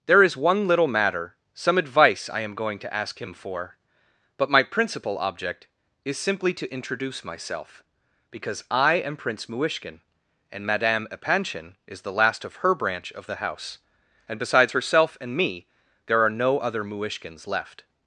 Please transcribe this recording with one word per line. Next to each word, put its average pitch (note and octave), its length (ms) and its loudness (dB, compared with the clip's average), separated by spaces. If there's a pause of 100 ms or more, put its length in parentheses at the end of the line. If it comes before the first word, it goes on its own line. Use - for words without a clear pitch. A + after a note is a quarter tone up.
There G3 160 8
is F3 140 2
one F#3 300 2
little E3+ 200 4
matter, G2 480 0 (180)
some F3 240 2
advice C#3+ 520 4
I A2 120 -4
am G#2 140 -8
going G#2+ 240 -4
to - 140 -10
ask G#2 280 -6
him F2+ 140 -10
for; F2+ 420 -8 (580)
but C#3 140 0
my C#3 140 6
principal D3 560 -2
object F2+ 480 -4 (360)
is C#3 140 -4
simply F#3+ 380 -2
to - 180 -8
introduce C3 500 -6
myself, E2+ 600 -10 (480)
because G#2+ 400 -8
I C#3 240 4
am D3+ 200 -4
Prince A#2 300 -6
Muishkin, A2+ 540 -6 (500)
and G2 160 -10
Madame A2 460 0
Epanchin A#2 640 -4 (120)
is F#2+ 140 -14
the G2 140 -8
last A2 320 2
of - 180 -10
her F#3 100 4
branch G2 380 -4
of G2+ 140 -12
the G2+ 180 -6
house, - 360 -8 (460)
and A2 140 -8
besides B2 320 4
herself D#3+ 500 2
and B2 160 -8
me A#2+ 300 -2 (400)
there A2+ 180 4
are A2 60 4
no B2+ 300 0
other A2+ 240 -4
Muishkins G2+ 640 -8
left." F#2+ 380 -6 (200)